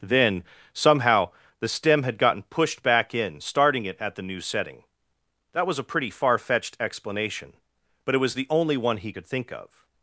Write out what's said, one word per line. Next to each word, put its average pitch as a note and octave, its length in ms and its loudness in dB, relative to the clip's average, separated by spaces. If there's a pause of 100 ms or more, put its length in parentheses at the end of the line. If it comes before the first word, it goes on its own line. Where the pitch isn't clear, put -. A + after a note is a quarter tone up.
Then, G#2 420 2 (300)
somehow, A#2+ 560 4 (300)
the A#2 80 -4
stem D3+ 360 2
had B2 140 -6
gotten G2+ 260 2
pushed - 380 -2
back A#2+ 320 2
in, G2+ 260 -4
starting C#3+ 460 0
it F#2 160 -8
at G#2 140 -8
the G2 80 -10
new F#2 180 -8
setting. D#2 420 -8 (720)
That F3 140 -2
was E3+ 100 -2
a C3+ 60 -6
pretty C#3 260 -4
far A#2+ 280 2
fetched - 420 -2
explanation, G#2 760 -6 (500)
but C3 120 -2
it C3+ 40 2
was C3 140 0
the C3+ 160 -6
only D#3 280 0
one A#2 200 -2
he G2 160 -10
could F#2+ 160 -14
think C3 260 -8
of. - 320 -18 (180)